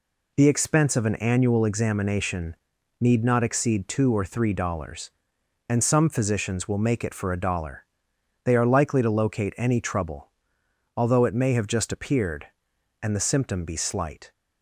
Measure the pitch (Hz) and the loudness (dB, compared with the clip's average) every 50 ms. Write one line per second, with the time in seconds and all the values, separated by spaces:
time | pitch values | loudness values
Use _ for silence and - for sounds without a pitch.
0 | _ _ _ _ _ _ _ - 143 147 139 - - - - 156 151 135 - 131 | _ _ _ _ _ _ _ 4 4 4 4 2 -2 0 2 2 2 2 2 0
1 | 110 110 101 - 104 117 123 123 127 120 117 113 110 110 98 107 113 110 107 104 | 0 0 -2 0 0 2 2 4 4 4 4 4 2 2 0 0 0 0 0 0
2 | 101 101 101 101 - - - 90 82 80 82 _ _ _ _ _ _ _ _ _ | 0 0 0 -2 -2 -4 -6 -6 -6 -8 -10 _ _ _ _ _ _ _ _ _
3 | 117 123 123 113 110 127 123 120 120 113 - - - 120 110 101 92 - - - | 2 4 4 4 4 2 2 2 0 0 -2 -2 -2 0 0 -2 -2 -4 -2 0
4 | 139 127 113 104 95 - - 117 117 107 101 95 90 87 85 80 69 53 - - | 0 2 2 0 -2 -4 -2 -2 0 0 0 -2 -4 -4 -4 -6 -8 -12 -12 -16
5 | - - _ _ _ _ _ _ _ _ _ _ _ - 117 120 - - 156 151 | -16 -18 _ _ _ _ _ _ _ _ _ _ _ -2 0 0 2 2 2 4
6 | 160 156 - - 107 101 107 95 - - 95 90 - - 101 101 107 117 120 - | 2 2 2 0 0 0 0 -2 -2 -4 -4 -6 -4 -4 -2 0 0 0 0 -2
7 | - - - - - 92 90 90 101 92 90 85 78 71 65 - _ _ _ _ | -4 -8 -6 -4 -4 -4 -2 -2 -2 -2 -2 -2 -4 -8 -12 -16 _ _ _ _
8 | _ _ _ _ _ _ _ _ _ 127 123 117 120 120 127 139 151 - - 135 | _ _ _ _ _ _ _ _ _ 2 4 4 4 4 4 4 4 4 2 0
9 | 117 113 107 107 110 107 - - 104 95 - - 117 123 123 117 - - - 104 | 2 2 2 0 0 0 -2 -2 -4 -4 -4 -2 -2 0 0 0 -2 -2 -4 -4
10 | 90 80 73 71 - _ _ _ _ _ _ _ _ _ _ _ _ _ _ - | -4 -4 -8 -14 -16 _ _ _ _ _ _ _ _ _ _ _ _ _ _ -2
11 | 120 117 127 123 123 107 87 120 127 135 123 120 104 104 117 113 - - - _ | 0 2 4 4 4 2 2 0 0 2 0 0 0 0 -2 -2 -2 -4 -8 _
12 | - - 143 127 104 87 76 73 - - _ _ _ _ _ _ _ _ _ _ | -4 -2 0 0 0 -2 -4 -8 -12 -18 _ _ _ _ _ _ _ _ _ _
13 | - 107 104 101 - - - 139 127 - 104 92 85 82 82 80 - - - 98 | -4 -4 -2 -2 -2 0 0 0 0 -2 -4 -4 -4 -6 -6 -6 -6 -4 -4 -4
14 | 85 76 71 - - - _ _ _ _ _ _ | -6 -6 -8 -14 -20 -20 _ _ _ _ _ _